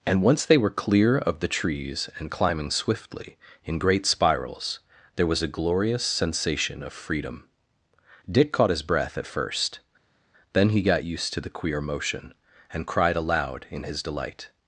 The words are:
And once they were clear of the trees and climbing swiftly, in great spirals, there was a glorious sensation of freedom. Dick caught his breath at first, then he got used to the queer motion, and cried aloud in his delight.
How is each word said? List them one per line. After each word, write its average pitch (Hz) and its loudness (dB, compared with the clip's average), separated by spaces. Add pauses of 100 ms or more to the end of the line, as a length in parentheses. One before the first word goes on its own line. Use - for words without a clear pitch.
And 92 2
once 135 4
they 156 8
were 107 2
clear 107 4
of - -2
the 87 -2
trees 69 -4
and 80 -6
climbing 80 0
swiftly, - -4 (280)
in 80 -2
great 95 2
spirals, - 0 (360)
there 90 2
was 82 0
a 76 -6
glorious 95 0
sensation 78 -2
of 69 -10
freedom. 67 -6 (800)
Dick 135 6
caught 107 4
his 80 0
breath 73 0
at - -6
first, - -6 (720)
then 101 4
he 107 2
got 87 2
used 82 -6
to - -4
the 71 -10
queer 73 -4
motion, 73 -6 (400)
and 80 -4
cried 85 2
aloud 80 -2
in 76 -8
his 73 -8
delight. 73 -8 (180)